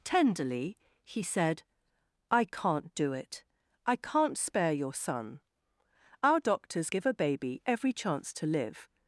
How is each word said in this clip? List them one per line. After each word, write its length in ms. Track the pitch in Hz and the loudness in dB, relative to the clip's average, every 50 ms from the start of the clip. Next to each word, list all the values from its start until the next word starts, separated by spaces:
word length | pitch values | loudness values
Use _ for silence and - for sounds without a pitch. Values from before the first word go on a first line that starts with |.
| _ | _
Tenderly 720 | - - 370 320 247 185 - 139 127 123 123 131 180 208 _ _ _ _ _ _ | 2 4 6 6 6 4 2 -2 -2 -2 -4 -4 -6 -8 _ _ _ _ _ _
he 200 | - - 226 190 | -8 -6 -6 -4
said, 400 | - - 196 170 160 165 - _ _ _ _ _ _ _ _ _ _ _ _ _ _ | -2 0 2 2 2 2 -2 _ _ _ _ _ _ _ _ _ _ _ _ _ _
"I 160 | 226 240 233 | 2 2 2
can't 480 | - - - - 190 156 147 - 165 _ | 2 -4 -2 0 0 0 0 -4 -8 _
do 180 | - 151 139 135 | -2 -2 0 0
it. 300 | 131 - _ - - _ _ _ _ _ _ _ _ _ | -4 -8 _ -16 -18 _ _ _ _ _ _ _ _ _
I 100 | - 247 | -2 -2
can't 420 | - - - - 311 311 294 - | -2 -4 0 2 2 2 2 0
spare 360 | - - - - 208 175 165 151 | -4 -6 -2 0 2 2 2 2
your 200 | 143 143 135 139 | 0 -2 -4 -6
son. 480 | - - - 143 120 113 107 123 143 _ _ _ _ _ _ _ _ _ _ _ _ _ _ - _ | -6 -6 -4 -4 -4 -6 -8 -12 -16 _ _ _ _ _ _ _ _ _ _ _ _ _ _ -6 _
Our 180 | - 277 320 330 | 2 4 4 4
doctors 500 | - 226 202 - - _ - 175 160 | 4 2 0 0 -2 _ -4 -4 -2
give 180 | - - 190 - | -2 -2 0 0
a 60 | 262 233 | 0 0
baby 480 | - 165 147 139 - - 127 127 - _ | 2 0 0 0 0 -2 -6 -6 -4 _
every 280 | - 240 - - 262 247 | -2 -2 0 0 -2 -2
chance 400 | - - 196 151 139 - - - | -2 -2 -2 -2 -2 -4 -10 -8
to 120 | - 165 | -4 -2
live." 420 | 156 156 151 120 107 - - - _ _ _ _ | 0 0 0 -2 -4 -8 -14 -20 _ _ _ _